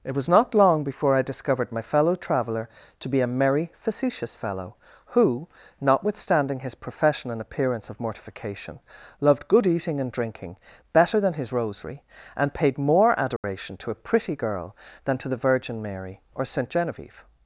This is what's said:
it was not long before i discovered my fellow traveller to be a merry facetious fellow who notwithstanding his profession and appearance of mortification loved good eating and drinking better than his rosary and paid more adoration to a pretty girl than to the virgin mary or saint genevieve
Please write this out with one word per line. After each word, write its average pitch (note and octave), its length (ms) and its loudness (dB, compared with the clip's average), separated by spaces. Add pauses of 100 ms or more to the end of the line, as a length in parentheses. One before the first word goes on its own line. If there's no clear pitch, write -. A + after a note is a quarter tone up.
it C3+ 120 -6
was C#3 140 -2
not G#3+ 260 4
long F3+ 280 6
before C#3 320 0
i C3+ 60 4
discovered C3 500 -2
my A2+ 120 -4
fellow D#3 320 2
traveller A2+ 520 -2 (340)
to C3 80 -8
be B2+ 120 2
a B2 60 0
merry C3+ 440 0
facetious - 640 -4
fellow F#2+ 400 -6 (320)
who D#3 420 2 (320)
notwithstanding C#3 800 0
his C3 140 -8
profession C#3+ 560 0
and A2+ 100 -6
appearance B2 480 -4
of G#2+ 120 -12
mortification G#2+ 800 -8 (420)
loved C#3+ 260 4
good A3 180 4
eating E3+ 340 0
and B2+ 120 -4
drinking G#2 460 -6 (360)
better E3+ 260 4
than G3 140 2
his C#3 200 -6
rosary A2+ 500 -4 (320)
and C#3+ 180 0
paid C#3+ 240 2
more E3+ 420 4
adoration A2 580 -4
to - 140 -8
a - 100 -10
pretty A3 340 -2
girl G2+ 400 -6 (300)
than C3 120 0
to C3 120 -8
the B2+ 80 -2
virgin B2+ 440 0
mary F#2+ 400 -10 (140)
or C3+ 100 -4
saint B2+ 240 -2
genevieve E3 560 -6 (220)